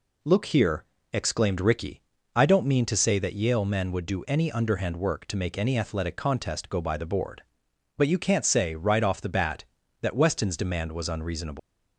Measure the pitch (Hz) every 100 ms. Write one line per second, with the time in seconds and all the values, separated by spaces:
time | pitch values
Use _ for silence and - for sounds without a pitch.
0 | _ _ 147 196 - - 92 76 _ _
1 | _ 110 - - 107 92 98 123 - -
2 | _ _ _ 117 147 190 131 131 120 107
3 | - 101 92 98 110 120 101 98 92 90
4 | 85 95 - 143 165 117 113 92 92 85
5 | 95 78 - 101 90 - 110 127 101 101
6 | 87 - 143 127 - 78 - 90 80 78
7 | 80 98 - - _ _ _ _ _ -
8 | 143 175 - 190 - 123 87 80 92 107
9 | 101 92 98 95 80 - - _ _ _
10 | 107 98 156 - 101 82 95 87 80 82
11 | 82 82 80 80 82 71 _ _ _